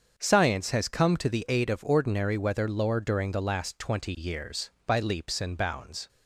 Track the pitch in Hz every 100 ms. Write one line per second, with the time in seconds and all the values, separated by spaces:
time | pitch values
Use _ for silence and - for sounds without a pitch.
0 | _ _ - 202 156 95 - 120 - -
1 | 165 170 120 113 - 123 120 104 - 147
2 | 131 101 101 107 101 101 110 104 110 113
3 | 107 104 98 95 98 95 87 - - 104
4 | - 82 87 80 - - - _ - 117
5 | 110 87 - - 90 87 92 104 92 101
6 | - _